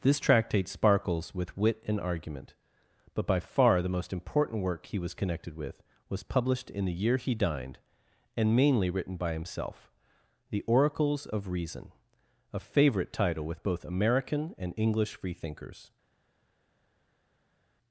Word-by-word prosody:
This 140 +2 +4
tractate 105 -5 +4
sparkles 95 -4 +2
with 90 -1 -5
wit 110 +3 +1
and 105 -1 -1
argument. 80 -6 -6 0.6
But - - -3
by - - +3
far 90 -1 +4
the 90 0 -2
most 90 - -4
important 105 - -1
work 90 -4 -3
he - - -4
was 85 -1 -4
connected 85 -4 -4
with, 75 -4 -9 0.3
was 95 0 -4
published 130 +1 0
in 100 -1 -2
the 90 - -1
year 110 +9 +2
he 130 -1 -2
dined, 65 - -2 0.6
and 110 0 +3
mainly 125 -8 +5
written 95 0 -3
by 85 -2 -2
himself, 80 +2 -7 0.6
"The 100 - -2
Oracles 145 +3 +3
of 100 -3 -4
Reason" 85 -3 -5 0.6
a - - -4
favorite 140 -11 +3
title 85 -7 0
with 80 +1 -6
both 90 -3 -2
American 125 - 0
and 90 -2 -5
English 110 -1 +1
Freethinkers. 85 -4 -9
95 Hz, 145 wpm, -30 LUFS, 85-115 Hz, 0.6 s, mainly